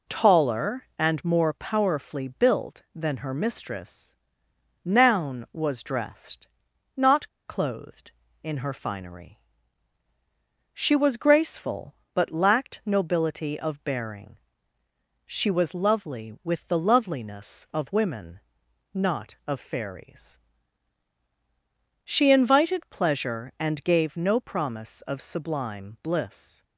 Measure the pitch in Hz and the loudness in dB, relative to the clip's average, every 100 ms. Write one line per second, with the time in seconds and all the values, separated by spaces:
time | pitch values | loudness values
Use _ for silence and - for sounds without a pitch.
0 | _ - 214 175 135 110 180 254 _ - | _ 4 6 8 6 0 -4 -6 _ -2
1 | 160 160 170 170 160 - - 214 202 147 | 0 0 2 2 2 -2 -2 0 2 0
2 | - 147 131 - 254 165 - - _ 165 | -4 -8 -8 2 2 2 -2 -14 _ -6
3 | 156 131 135 135 214 - - 104 87 - | -4 -2 -4 -2 -2 -4 -8 -8 -8 -16
4 | - _ _ _ _ _ _ _ 170 214 | -18 _ _ _ _ _ _ _ 0 4
5 | 254 202 147 127 117 160 156 127 - 131 | 4 4 -2 -6 -10 -4 -2 -2 -4 -4
6 | 107 - - - - _ _ _ _ - | -4 -10 -18 -18 -20 _ _ _ _ 0
7 | 262 294 - _ - - 147 113 - - | 4 4 0 _ -10 -2 -2 -4 -12 -20
8 | - _ _ _ 156 143 143 131 117 98 | -20 _ _ _ -6 -4 -6 -6 -6 -6
9 | 90 87 85 - _ _ _ _ _ _ | -8 -14 -18 -20 _ _ _ _ _ _
10 | _ _ _ _ _ _ _ - - 294 | _ _ _ _ _ _ _ -6 2 4
11 | 285 226 294 294 320 - - 98 - _ | 2 2 4 6 4 -4 -6 -6 -10 _
12 | _ - 170 160 190 233 - - - 196 | _ -2 -2 2 4 2 -2 -10 -2 0
13 | 165 170 160 - 151 147 160 147 - 127 | 0 0 0 -2 -6 -4 -6 -4 -4 -4
14 | 113 104 101 92 _ _ _ _ _ _ | -4 -10 -16 -20 _ _ _ _ _ _
15 | _ _ _ - 214 175 165 175 202 220 | _ _ _ 0 2 2 0 0 0 0
16 | 160 120 110 - 165 170 _ 170 175 247 | -2 -10 -10 -10 -4 -4 _ 0 4 4
17 | 220 143 107 101 - - - 156 139 208 | 2 -6 -6 -10 -10 -12 -6 -4 -2 -2
18 | 208 117 85 87 _ _ _ _ _ 190 | -2 -4 -10 -16 _ _ _ _ _ -2
19 | 190 131 107 - - 139 - 135 104 87 | 0 -2 -8 -12 -6 -6 -4 -6 -6 -10
20 | - - - - _ _ _ _ _ _ | -16 -18 -18 -20 _ _ _ _ _ _
21 | _ _ _ _ _ _ _ _ _ _ | _ _ _ _ _ _ _ _ _ _
22 | - - 285 269 233 269 320 370 _ - | -4 4 6 6 8 6 4 -2 _ -2
23 | 170 143 131 113 127 _ 156 151 - 170 | 0 0 -2 -6 -8 _ -4 -2 2 2
24 | 156 165 180 233 - 190 143 110 110 - | 2 -2 0 0 -2 -4 -4 -6 -10 -10
25 | - 135 - 175 156 151 120 101 98 110 | -8 -8 -6 -6 -4 -4 -4 -8 -12 -10
26 | 160 170 101 - - - _ | -4 -2 -4 -10 -14 -16 _